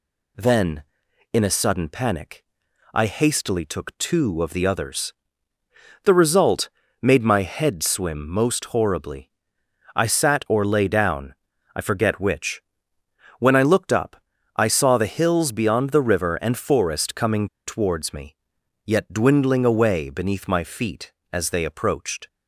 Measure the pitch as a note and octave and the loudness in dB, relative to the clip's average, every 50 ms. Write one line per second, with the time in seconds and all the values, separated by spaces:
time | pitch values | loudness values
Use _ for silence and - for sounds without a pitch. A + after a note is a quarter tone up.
0 | _ _ _ _ _ _ _ - G2 B2 B2 A2+ F#2+ E2+ D#2 D2+ - _ _ _ | _ _ _ _ _ _ _ -2 0 2 2 2 0 -2 -4 -8 -14 _ _ _
1 | _ _ _ _ _ _ - A#2 G#2 F#2+ - - - A2 F#2+ F#2+ E2+ D#2 - - | _ _ _ _ _ _ 0 0 0 2 0 0 0 -2 -2 -2 -4 -8 -6 -6
2 | B2+ A#2 F#2 D2+ D2+ _ - - _ _ _ _ _ _ _ _ _ _ - - | -4 -4 -4 -4 -8 _ -20 -20 _ _ _ _ _ _ _ _ _ _ -2 -2
3 | A2 G2+ - - D3+ D3+ C#3+ - - - G2 F2+ D#2+ _ - G2 E2 - _ _ | -2 -2 0 0 0 2 2 -2 -4 -4 -4 -4 -4 _ -10 -10 -10 -10 _ _
4 | - - F3 E3+ D3 G#2+ E2+ D#2+ E2+ D#2+ - F#2 F2+ F#2+ G2 E2+ D2+ C2+ - - | -6 -2 -2 0 0 0 0 -2 -4 -2 -2 -2 -2 0 -2 -2 -6 -8 -8 -10
5 | - - _ _ _ _ _ _ _ _ _ _ _ _ _ _ _ - - _ | -10 -10 _ _ _ _ _ _ _ _ _ _ _ _ _ _ _ -20 -20 _
6 | _ G#3 F#3 F3+ E3+ D3 D#3+ G3 E3+ B2 F#2 - - - _ _ _ _ _ _ | _ 4 6 6 4 4 4 4 4 4 2 0 -4 -10 _ _ _ _ _ _
7 | - B2 C3 C3 A2 A2 G#2 G2+ F#2+ F2 - - D#3 D3+ G#2 D#2 - - - - | 4 4 4 4 6 4 2 2 2 -4 -6 -2 -2 -2 -2 -2 -4 -4 -4 -2
8 | F#2 E2+ D#2 D2+ D2 D2+ F2 G#2 A#2 B2 A#2 - - - - A#2 A2 G#2 F#2 D#2 | -4 -4 -4 -6 -8 -4 -2 0 0 0 -2 -6 -8 -4 -2 0 0 0 0 -2
9 | C#2+ D2 C#2+ C2+ C#2+ _ _ _ _ _ _ _ _ _ _ _ _ - - - | -4 -10 -12 -12 -14 _ _ _ _ _ _ _ _ _ _ _ _ -6 -2 0
10 | A2+ A2 - - - D3 C#3+ C#3 - - G#2+ G#2+ G2+ G2+ G#2+ G#2 G2+ F#2 G#2+ G#2+ | 0 0 0 2 2 2 2 0 0 0 0 0 2 2 2 2 2 2 2 2
11 | G#2+ F#2+ D#2 C#2 C#2 C#2 - _ _ _ _ _ _ _ _ - - - G#2 E2+ | 2 2 0 -2 -8 -14 -18 _ _ _ _ _ _ _ _ -8 -4 -4 -2 0
12 | A2 G2 - - F#2 G2+ E2 - - - - - _ _ _ _ _ _ _ _ | 0 0 0 0 -2 -2 -2 -2 -6 -8 -8 -10 _ _ _ _ _ _ _ _
13 | _ _ _ _ _ - - _ A#2 C3 C3 C3+ C3 C#3+ F3+ F#3+ _ - A#2+ F#2 | _ _ _ _ _ -20 -8 _ 2 4 6 6 4 4 2 2 _ 0 0 0
14 | E2 - - _ _ _ _ _ _ _ _ - G#2+ A2 - - C#3+ C3 B2+ A2+ | 0 -4 -14 _ _ _ _ _ _ _ _ 0 0 2 2 2 4 4 4 4
15 | A2 G2+ - - E3 E3+ E3+ E3+ E3 C#3+ A2 G#2 A2 G#2+ A2 B2 C3+ C3+ C#3 D3+ | 2 -2 0 0 0 2 2 2 0 -2 -2 0 0 2 2 0 0 2 2 2
16 | C3+ A#2 G2+ E2+ F2+ F2 E2+ - - A#2 B2 - - - D3 B2 G2 E2 D#2 D#2 | 4 4 2 2 2 -2 -4 -2 -2 -4 -4 -4 0 0 2 2 2 0 -2 -4
17 | - - - - A#2+ A2 A2 G#2+ G#2 G2+ _ _ _ - - A#2 G#2+ F#2+ E2+ D#2+ | -6 -6 -4 -4 -2 -2 0 -2 -2 -4 _ _ _ -12 -4 -2 0 0 0 -2
18 | - - - D2+ C2+ C#2 _ _ _ _ _ _ _ _ _ _ _ - G#2+ G#2 | -6 -10 -12 -12 -14 -16 _ _ _ _ _ _ _ _ _ _ _ -2 -2 -2
19 | - _ F#2 G#2+ A2+ C3+ C#3+ C#3+ C3 C3+ C3 B2+ B2 A#2+ A2+ A2 A#2 A2 F#2+ E2 | -2 _ -4 2 2 4 4 4 2 2 0 2 2 2 4 4 2 2 2 -2
20 | D2 C2+ D2 F#2 F2 G2 G2+ F#2 - - F#2 F2 E2+ - - - B2 G2+ C#2 - | -4 -6 -8 -6 -4 -4 -4 -4 -4 -2 -2 -2 -2 -6 -8 -8 -8 -8 -8 -12
21 | - _ _ _ _ _ - F2 E2 - - F2 D#2+ D2+ _ - - G#2 E2 - | -18 _ _ _ _ _ -8 -6 -6 -4 -4 -4 -4 -4 _ -4 -2 -2 -2 -2
22 | _ - - - - _ _ _ _ | _ -12 -12 -12 -14 _ _ _ _